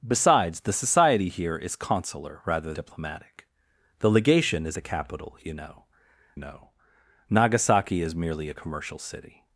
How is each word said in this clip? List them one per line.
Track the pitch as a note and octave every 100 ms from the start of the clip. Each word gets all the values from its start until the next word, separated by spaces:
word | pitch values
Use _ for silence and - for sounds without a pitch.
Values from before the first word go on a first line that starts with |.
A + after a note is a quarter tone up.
Besides, | A2+ A#2+ F#3 D3 E2+ E2
the | -
society | G2 B2+ - D#3+ A2+ F#2
here | - E2+ D#2+
is | F2
consular | - - G2 - D2+ D2 D2
rather | - D#2+ D#2
diplomatic. | D#2 - - D#2 C2+ - - _ _ _ _ _ _
The | G#2+
Legation | A2 A#2+ E3 D#3+ E2 D#2+
is |
the | D#2+
capital, | - D#2+ D#2 D#2 D#2 -
you | -
know | D2+ D2+ - _ _ _ _ _ -
know. | C#2+ D2 - _ _ _ _ _ _
Nagasaki | A2 A#2 A2+ - G#2 - F2+
is | E2
merely | E2 E2+ D#2 D2+
a |
commercial | - E2 D2+ - D2+
city." | - - - _ _